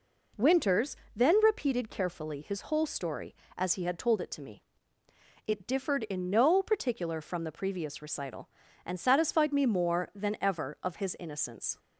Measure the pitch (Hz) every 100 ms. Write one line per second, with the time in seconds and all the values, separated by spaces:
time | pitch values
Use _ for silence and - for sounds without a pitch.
0 | _ _ _ - 247 349 208 185 277 -
1 | - 202 254 415 427 440 277 247 220 -
2 | 180 - 156 147 - 202 - 311 311 -
3 | 170 135 87 _ _ - 185 196 175 175
4 | 240 220 - - 135 101 _ _ _ _
5 | _ _ _ _ - 214 - 262 - 277
6 | 226 185 180 202 277 381 381 427 - 220
7 | 165 160 - 170 165 - 190 185 151 -
8 | 151 - 139 95 - _ _ _ - 180
9 | 254 277 320 330 302 285 269 190 175 170
10 | 180 202 202 214 196 175 139 - 180 -
11 | 190 - 165 147 - 110 - - _